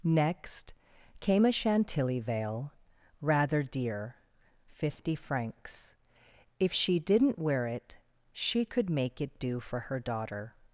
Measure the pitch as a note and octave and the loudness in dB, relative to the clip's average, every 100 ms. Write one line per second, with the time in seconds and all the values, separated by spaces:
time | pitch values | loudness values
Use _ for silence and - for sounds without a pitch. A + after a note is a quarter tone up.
0 | E3 D#3+ D3+ F3+ - - - - _ - | 4 4 2 0 -8 -10 -10 -20 _ -20
1 | - - - F#3+ A#3 A#3+ A3+ G#3+ G#3+ D3+ | -20 -4 2 4 4 4 2 2 2 0
2 | B2+ B2+ A2+ A2 G#2+ A2 C#3+ - _ _ | 0 -2 -2 -2 -2 -4 -8 -12 _ _
3 | _ _ D3 D3 C#3+ D3+ C#3 C3 A#2+ G#2 | _ _ 2 2 4 2 0 -2 -2 -4
4 | G#2+ - _ _ _ _ _ - D3+ - | -8 -12 _ _ _ _ _ -4 -4 -4
5 | - D#3+ - C3+ A2+ - - - - _ | -4 -4 -2 -2 -2 -8 -12 -12 -14 _
6 | _ _ - - _ _ F#3 - - F3 | _ _ -20 -20 _ _ 0 2 2 2
7 | D#3 G#3+ C#4 G3 D#3 C3+ A#2+ A#2+ - - | 4 4 4 2 0 0 -2 -6 -10 -20
8 | _ _ _ - - A#3 A#3 - F#3+ D3+ | _ _ _ -6 -2 0 0 -2 0 0
9 | B2+ - C#3+ - B2+ B2 - B2 - C3+ | 0 -2 -8 -4 -4 -4 -4 -8 -4 -6
10 | B2 A2+ A2 G#2 A2+ - - | -4 -4 -4 -8 -10 -16 -20